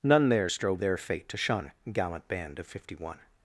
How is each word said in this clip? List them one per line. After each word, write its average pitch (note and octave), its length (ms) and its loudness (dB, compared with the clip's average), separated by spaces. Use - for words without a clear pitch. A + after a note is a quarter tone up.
None C#3+ 260 6
there G#2 200 4
strove F#2+ 360 -2
their F#2+ 180 0
fate - 320 -6
to G#2+ 80 -8
shun G2 340 -2
Gallant F2 360 -4
band E2 320 -6
of E2+ 60 -10
Fifty - 300 -14
one! D#2+ 240 -10